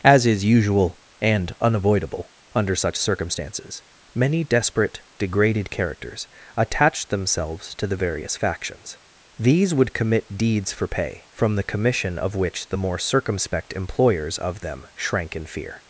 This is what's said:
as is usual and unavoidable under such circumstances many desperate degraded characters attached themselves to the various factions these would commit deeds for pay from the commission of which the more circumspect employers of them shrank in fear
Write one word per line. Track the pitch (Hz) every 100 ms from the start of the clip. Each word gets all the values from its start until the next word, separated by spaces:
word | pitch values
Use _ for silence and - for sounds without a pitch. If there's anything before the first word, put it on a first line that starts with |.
as | 139 139
is | 120 104
usual | 104 117 104 101 90 - _ _
and | 110 107 87 -
unavoidable | 117 110 101 101 76 - - _ _
under | 117 98
such | 92 90
circumstances | - - 95 87 - 71 - - - - _ -
many | 120 131 165
desperate | 160 120 - - 104 - - _
degraded | 98 95 107 110 95
characters | - 90 - 60 - - - - -
attached | 113 - 147 - -
themselves | 101 95 - 80 82 -
to | - 98
the |
various | 92 90 76 -
factions | - 95 - - - - - _ _ _ -
these | 113 165 190
would | 147 123
commit | - 113 113 - 101
deeds | 113 107 95
for | - 92
pay | - 73 50 -
from | - 113 104
the |
commission | - 104 113 120 98 85
of | 98 101
which | 90 - -
the | 98
more | 95 90
circumspect | - 131 - 98 - 82 -
employers | - 92 - 127 90 78 -
of | 92 90
them | 87 71 - -
shrank | - 98 82 80
in | 78
fear | - - -